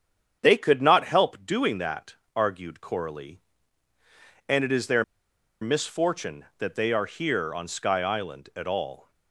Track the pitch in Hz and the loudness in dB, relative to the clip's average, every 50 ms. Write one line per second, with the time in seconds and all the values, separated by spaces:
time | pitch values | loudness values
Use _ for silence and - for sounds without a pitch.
0 | _ _ _ _ _ _ _ _ - 147 214 233 - 156 139 127 135 151 175 170 | _ _ _ _ _ _ _ _ 6 6 6 6 4 2 2 4 6 6 6 6
1 | - - 156 185 190 - - - 98 - 190 240 277 196 113 92 87 80 76 71 | 4 2 2 2 2 2 -2 -14 -6 -4 -2 0 0 -2 -2 -2 -4 -6 -6 -8
2 | _ - - _ _ _ _ 113 107 104 92 87 90 85 76 - - - 110 90 | _ -18 -20 _ _ _ _ 0 0 0 0 -6 -12 -12 -12 -14 -10 -6 -6 -4
3 | 82 80 76 76 71 73 90 - _ _ _ _ _ _ _ _ _ _ _ _ | -4 -6 -8 -12 -14 -14 -18 -20 _ _ _ _ _ _ _ _ _ _ _ _
4 | _ _ _ - - - _ _ _ - 139 139 135 127 131 127 113 - 127 120 | _ _ _ -20 -20 -20 _ _ _ 0 0 0 2 2 0 0 0 2 2 2
5 | 110 _ _ _ _ _ _ _ _ _ _ _ 110 113 143 147 - - - - | 2 _ _ _ _ _ _ _ _ _ _ _ -4 -2 -2 -2 -2 -6 -2 0
6 | 165 175 170 - - 92 73 71 - _ _ _ 107 95 - - 110 113 117 107 | 0 0 0 -4 -8 -10 -10 -12 -20 _ _ _ -6 -6 -2 -2 -2 0 0 0
7 | 101 - - - 165 160 127 95 82 80 78 85 85 82 - - - 104 95 92 | -2 -4 -8 -6 -4 -2 -2 -2 -2 -4 -6 -8 -8 -10 -12 -6 -2 0 0 0
8 | 90 95 107 107 98 82 69 69 69 - _ - 90 90 95 98 78 67 67 65 | 0 -2 -4 -4 -6 -8 -12 -16 -18 -16 _ -10 -6 -4 -4 -4 -4 -6 -10 -18
9 | _ _ _ _ _ _ | _ _ _ _ _ _